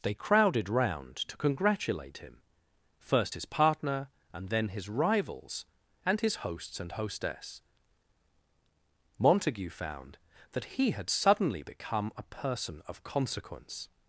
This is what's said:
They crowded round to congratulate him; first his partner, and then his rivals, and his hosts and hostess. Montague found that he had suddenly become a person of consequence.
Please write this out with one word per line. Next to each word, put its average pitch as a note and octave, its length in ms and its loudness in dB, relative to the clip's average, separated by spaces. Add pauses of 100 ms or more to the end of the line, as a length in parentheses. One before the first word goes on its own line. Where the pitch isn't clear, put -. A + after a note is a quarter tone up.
They G2+ 100 0
crowded F3+ 540 4
round F2 480 0
to - 220 -8
congratulate C3+ 800 0
him; C2+ 220 -16 (580)
first - 360 2
his - 120 -8
partner, C#3+ 640 2 (220)
and F#2 180 -8
then A2 200 2
his F#2+ 180 -6
rivals, B2 800 -2 (400)
and G#3 160 2
his A#2 140 2
hosts - 440 -6
and F2 140 -8
hostess. - 680 -6 (1600)
Montague A#2+ 520 4
found D2 480 -8 (360)
that - 120 -2
he B3+ 260 0
had G2 180 -4
suddenly E3+ 520 4
become - 540 -4
a - 80 -10
person A2+ 640 -6
of - 160 -12
consequence. - 880 -6 (180)